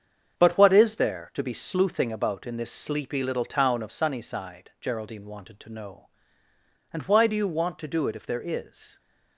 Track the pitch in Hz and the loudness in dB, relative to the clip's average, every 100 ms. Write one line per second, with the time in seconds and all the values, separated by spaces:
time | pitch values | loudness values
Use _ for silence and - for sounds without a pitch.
0 | _ _ _ _ 175 175 196 190 226 - | _ _ _ _ 4 8 8 8 6 4
1 | 120 90 85 - 127 113 - 180 190 - | 0 -2 -8 -6 -4 0 0 2 0 0
2 | 123 110 113 98 123 117 117 - - 151 | -2 0 -2 -2 -6 -6 0 2 2 -2
3 | 135 139 131 123 120 - 135 120 107 - | -4 -4 -2 -4 -2 2 2 0 -2 -2
4 | 156 131 - 110 92 87 - _ 131 113 | -2 -2 -4 -4 -8 -16 -20 _ -6 -6
5 | 107 107 104 104 95 101 - 110 104 - | -6 -12 -12 -14 -14 -18 -14 -12 -12 -14
6 | _ _ _ _ _ _ _ _ _ 160 | _ _ _ _ _ _ _ _ _ -10
7 | 143 208 226 214 202 156 170 165 147 160 | 2 4 4 0 -2 -2 -4 -4 -4 -2
8 | 131 104 - 98 165 143 - - - - | -2 -4 -6 -6 -4 -6 -6 -12 -12 -14
9 | _ _ _ | _ _ _